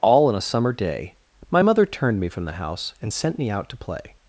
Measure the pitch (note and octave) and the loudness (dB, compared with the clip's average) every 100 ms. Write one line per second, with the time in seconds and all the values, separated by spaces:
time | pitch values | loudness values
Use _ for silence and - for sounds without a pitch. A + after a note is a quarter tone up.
0 | G#2 C3 D3 G2+ - A#2 B2 A#2+ F#2 C2+ | 6 6 6 2 -2 0 0 0 -4 -4
1 | - _ _ _ - F3 G3+ A3 G3+ - | -10 _ _ _ -2 2 4 4 2 2
2 | B2+ G#2 F2 - E2 E2 D#2 F2 - _ | 0 0 -2 -4 -8 -6 -8 -8 -10 _
3 | A2 - D#3 E3 B2 G2+ - A#2+ - D2 | -8 -4 -4 -2 -4 -4 -6 -12 -10 -10
4 | - _ | -12 _